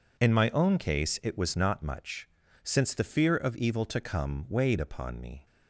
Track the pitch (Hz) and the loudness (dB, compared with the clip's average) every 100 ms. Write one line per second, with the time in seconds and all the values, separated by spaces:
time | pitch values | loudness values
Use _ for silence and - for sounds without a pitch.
0 | _ _ 120 113 110 147 185 190 - 73 | _ _ 4 6 4 4 4 2 2 0
1 | 78 - 113 - 90 87 95 - 76 65 | 0 -4 -6 -2 -2 2 0 0 -6 -8
2 | - - - _ _ _ - - 131 - | -10 -14 -16 _ _ _ -2 0 0 -2
3 | 110 - 160 165 131 117 117 113 107 120 | -4 0 2 2 -2 -2 -2 -2 -4 -6
4 | - 85 69 71 - 113 131 101 73 - | -4 -4 -2 -4 -4 -2 0 0 -2 -8
5 | 64 58 62 - _ _ | -8 -8 -12 -16 _ _